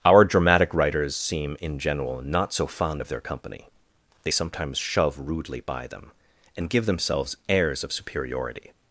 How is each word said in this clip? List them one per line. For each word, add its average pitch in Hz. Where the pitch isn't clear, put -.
Our 98
dramatic 87
writers 73
seem, 73
in 78
general, 69
not 85
so -
fond 78
of -
their 65
company; 53
they 78
sometimes 78
shove 76
rudely 69
by 64
them, -
and 85
give 117
themselves 85
airs 85
of 73
superiority. 64